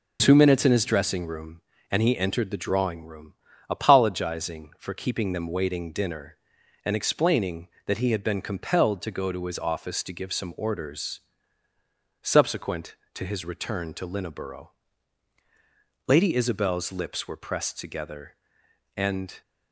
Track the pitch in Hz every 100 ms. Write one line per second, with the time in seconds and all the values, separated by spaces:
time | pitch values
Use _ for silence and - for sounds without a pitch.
0 | _ _ - 143 147 135 135 120 - 104
1 | 92 92 85 80 80 82 _ _ _ 101
2 | 113 117 95 120 101 98 - 95 92 82
3 | 80 80 78 _ _ - - - - 135
4 | 113 90 85 82 82 80 76 - - 95
5 | - 120 101 90 85 90 95 87 85 82
6 | 95 78 71 _ _ _ _ _ 104 104
7 | - - 170 143 95 85 87 _ - 101
8 | 123 107 104 98 - 98 - 180 123 98
9 | 113 95 95 90 90 87 82 80 - 90
10 | - 87 92 - 90 - 110 92 76 73
11 | - - _ _ _ _ _ _ _ _
12 | _ _ - 151 135 104 - 85 - -
13 | _ - 92 98 85 85 - 98 82 -
14 | 90 98 90 78 69 67 71 _ _ _
15 | _ _ _ _ _ _ _ _ _ _
16 | - 143 190 123 120 104 98 90 - 92
17 | 82 - - 78 - 90 - - 85 80
18 | 76 73 71 _ _ _ _ _ _ -
19 | 98 95 95 - _ _ _